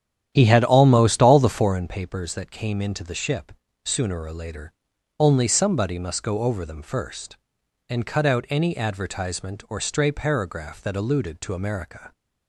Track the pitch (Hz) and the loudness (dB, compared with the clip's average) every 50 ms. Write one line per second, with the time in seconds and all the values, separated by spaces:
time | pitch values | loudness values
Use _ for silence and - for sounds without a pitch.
0 | _ _ _ _ _ _ _ 143 127 107 120 117 120 - 127 131 139 139 123 117 | _ _ _ _ _ _ _ 6 6 8 8 6 6 6 6 8 8 8 8 6
1 | 117 107 - - 127 120 139 147 127 107 - - 113 101 95 92 90 87 - 101 | 6 4 4 6 6 8 8 8 6 2 0 0 -2 -2 -2 -4 -6 -8 -8 -10
2 | 92 - - 95 87 82 - 98 92 _ - - 110 107 104 101 101 101 98 - | -8 -8 -8 -10 -8 -8 -10 -12 -12 _ -12 -8 -6 -6 -4 -4 -4 -6 -6 -8
3 | 90 - - - - - 139 98 - - - _ _ _ _ _ _ - - - | -10 -10 -8 -8 -4 -4 -6 -6 -8 -14 -20 _ _ _ _ _ _ -6 -4 -2
4 | 127 101 90 82 80 80 80 82 82 82 80 73 76 85 _ _ _ _ _ _ | -2 -4 -4 -6 -8 -10 -10 -10 -10 -10 -10 -12 -14 -16 _ _ _ _ _ _
5 | _ _ _ _ 151 147 143 127 123 110 - - 185 208 196 127 101 87 90 87 | _ _ _ _ 4 4 6 4 2 2 0 0 2 2 2 0 -2 -2 -4 -6
6 | 90 90 - - - 113 104 104 117 131 117 95 85 78 78 78 - - - 127 | -6 -6 -8 -6 -4 -4 -4 -2 -2 -2 -2 -4 -8 -10 -10 -14 -12 -8 -8 -8
7 | 82 73 - - - - - _ _ _ _ _ _ _ _ _ _ _ 123 120 | -8 -8 -12 -16 -16 -16 -20 _ _ _ _ _ _ _ _ _ _ _ -6 -6
8 | 113 - - 151 151 143 131 120 - - 143 147 165 175 165 127 113 107 98 92 | -6 -2 -2 0 0 2 0 0 -2 -4 -2 -2 -2 -2 -2 -2 -4 -4 -4 -6
9 | 98 87 - - 92 90 90 - - 95 101 - - _ 107 95 - - - - | -8 -8 -6 -6 -6 -6 -6 -8 -10 -10 -12 -12 -12 _ -10 -8 -8 -4 -2 -2
10 | 147 147 143 - - 147 151 123 98 87 - 98 80 80 - - - 104 92 98 | -2 -2 -2 -2 -4 -2 -2 -2 -4 -6 -8 -12 -12 -12 -16 -8 -8 -6 -4 -4
11 | 104 120 143 143 113 85 80 - - - 98 90 95 104 107 95 82 _ - - | -2 -2 -2 -2 -2 -6 -10 -12 -8 -8 -6 -6 -4 -6 -6 -6 -8 _ -16 -20
12 | - - _ _ _ _ _ _ _ | -20 -20 _ _ _ _ _ _ _